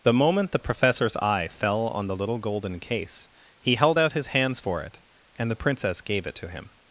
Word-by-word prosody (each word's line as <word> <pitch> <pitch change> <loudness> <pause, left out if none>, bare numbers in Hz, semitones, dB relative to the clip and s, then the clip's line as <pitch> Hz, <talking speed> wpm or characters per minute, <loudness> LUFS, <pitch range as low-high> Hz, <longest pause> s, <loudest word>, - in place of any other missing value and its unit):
The 120 - +6
moment 170 +9 +4
the - - +1
Professor's 125 -3 +2
eye 105 -5 +1
fell 105 +5 -1
on 105 -3 -4
the 95 - -3
little 100 +5 -3
golden 105 -4 -5
case, - - -6 0.3
he 125 - +3
held 155 +5 +5
out 160 0 +4
his 145 -6 -2
hands 130 -2 +2
for 95 -6 -4
it, - - -14 0.4
and 115 0 -2
the 115 - -3
Princess 140 0 -1
gave 100 -3 -3
it - - -8
to - - -10
him. - - -13
115 Hz, 215 wpm, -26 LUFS, 105-135 Hz, 0.4 s, The